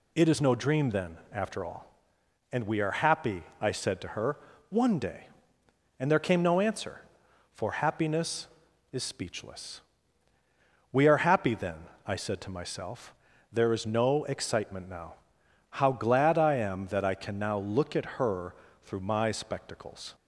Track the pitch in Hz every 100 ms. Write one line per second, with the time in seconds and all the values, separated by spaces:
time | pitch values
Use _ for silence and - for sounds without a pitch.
0 | _ 156 165 147 143 120 135 156 139 101
1 | 87 82 - 107 92 - 87 - - _
2 | _ _ _ _ _ 127 104 107 101 -
3 | 156 156 123 92 - - 107 92 - 95
4 | 90 - 117 147 - - _ 208 247 175
5 | 98 - - - _ _ _ _ _ _
6 | 135 151 - 180 175 175 214 214 - -
7 | - _ _ _ _ - 107 - 151 -
8 | 160 156 165 - - - _ _ _ 131
9 | - - 90 - - - - - _ _
10 | _ _ _ _ _ _ _ _ _ 131
11 | 147 147 165 190 135 110 92 80 82 -
12 | - 95 - 98 - 92 87 - 92 117
13 | - _ _ _ _ 113 117 113 107 113
14 | 123 147 143 139 - 113 104 95 92 90
15 | 82 - _ _ _ _ _ - 139 120
16 | 110 127 151 165 156 139 101 95 95 101
17 | 95 95 - 101 104 104 101 110 156 160
18 | - - 123 92 87 - - _ - 98
19 | 95 107 110 - - 92 - - - -
20 | - -